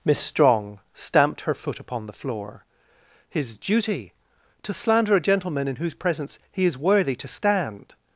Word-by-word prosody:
Miss 150 Hz, -, +3 dB
Strong 105 Hz, -8 st, +3 dB
stamped -, -, +3 dB
her -, -, -1 dB
foot -, -, -7 dB
upon 115 Hz, -3 st, -8 dB
the 105 Hz, -, -11 dB
floor. 105 Hz, -5 st, -8 dB, 0.6 s
"His 125 Hz, -7 st, -4 dB
duty! 195 Hz, -, -1 dB, 0.5 s
to 205 Hz, -, -4 dB
slander 225 Hz, -1 st, +3 dB
a 190 Hz, -, +3 dB
gentleman 180 Hz, -6 st, 0 dB
in 135 Hz, -, -4 dB
whose 170 Hz, 0 st, -3 dB
presence 160 Hz, -5 st, -3 dB
he 185 Hz, -2 st, 0 dB
is 170 Hz, -7 st, +1 dB
worthy 180 Hz, -2 st, +3 dB
to 125 Hz, -, -8 dB
stand! 190 Hz, -, -1 dB
150 Hz, 160 wpm, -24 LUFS, 120-195 Hz, 0.6 s, Miss